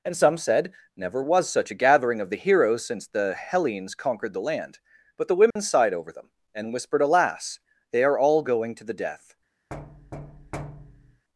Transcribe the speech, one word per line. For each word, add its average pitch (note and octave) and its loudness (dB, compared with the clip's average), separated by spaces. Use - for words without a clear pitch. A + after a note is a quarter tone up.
And F3+ -8
some D#3+ 4
said, D#3 0
"Never F#2+ -4
was D#3+ 2
such A2 -2
a G#2 -6
gathering B2 4
of F2+ -6
the G2+ -4
heroes C3 2
since G#2 -8
the G2+ -2
Hellenes G#2 -4
conquered A2+ -6
the F#2+ -6
land." A2 -6
But - -6
the F3+ 2
women G#3+ 4
sighed A#2+ 2
over E2 -8
them, - -20
and A2 -8
whispered, C3+ -2
"Alas! D3 0
they A#2+ 2
are C#3 2
all D3 2
going A#2 -2
to G#2+ -20
the A2 -8
death." E2 -10